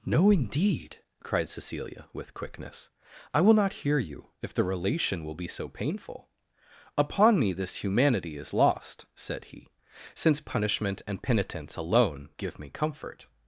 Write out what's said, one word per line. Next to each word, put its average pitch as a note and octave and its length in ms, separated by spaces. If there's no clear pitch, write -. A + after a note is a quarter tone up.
"No, E3 260
indeed," E3+ 640
cried F2 280
Cecilia - 640
with - 200
quickness, - 560
"I C#3+ 80
will G#3 120
not G3+ 300
hear C#3+ 160
you, D#2+ 300
if - 120
the A#2 100
relation F#2+ 600
will D#2 120
be F2 120
so D#2+ 200
painful." - 640
"Upon F#3+ 420
me G2+ 140
this F#2 300
humanity G2 540
is C#2+ 160
lost," - 520
said - 300
he, - 220
"since D3+ 260
punishment G#2 680
and G2+ 160
penitence F#2+ 540
alone E2 600
give - 220
me D2 100
comfort. - 580